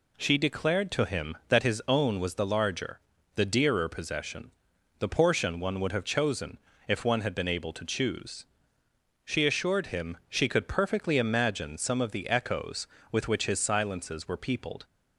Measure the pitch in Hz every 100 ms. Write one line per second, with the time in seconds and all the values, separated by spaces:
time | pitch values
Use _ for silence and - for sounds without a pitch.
0 | _ _ - 143 143 - 156 180 202 -
1 | 110 92 76 80 _ 117 127 110 - 135
2 | 139 98 90 - 98 107 107 85 - -
3 | _ _ _ - 98 113 147 104 82 -
4 | 85 78 - 80 - _ _ _ _ _
5 | 104 - 170 165 92 85 92 95 95 101
6 | - - 151 127 95 - _ _ - 104
7 | 120 113 104 92 90 87 82 - - -
8 | 127 - - - - _ _ _ _ _
9 | _ _ - 160 147 - 180 196 - 90
10 | 82 85 _ - 127 117 - - 196 214
11 | - 143 113 117 120 98 78 78 - 127
12 | 117 101 - 123 - 82 - - - -
13 | - 113 - 107 - 98 - 104 104 92
14 | - 78 - 87 - 123 - - - _
15 | _